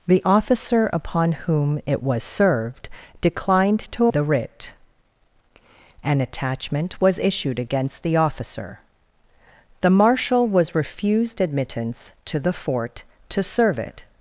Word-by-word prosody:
The 185 +1 +5
officer 220 +2 +3
upon 165 0 -1
whom 150 -2 -1
it 140 -3 -2
was 130 -4 -1
served 130 - +1 0.3
declined 190 +4 +2
to 235 -1 +2
the 145 -11 +2
writ. 145 -5 -3 1.3
An 140 0 +1
attachment 135 +7 -4
was 190 0 +4
issued 150 -11 0
against 135 +4 -4
the 165 -1 0
officer. 160 -3 -2 1.0
The 180 - +5
marshal 240 +4 +4
was 180 -6 +2
refused 210 +8 -1
admittance 130 -8 -4
to 155 - -3
the 180 +6 -1
fort 120 -8 -5 0.3
to 195 - 0
serve 225 +3 +2
it. - - -9
165 Hz, 125 wpm, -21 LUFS, 135-195 Hz, 1.3 s, The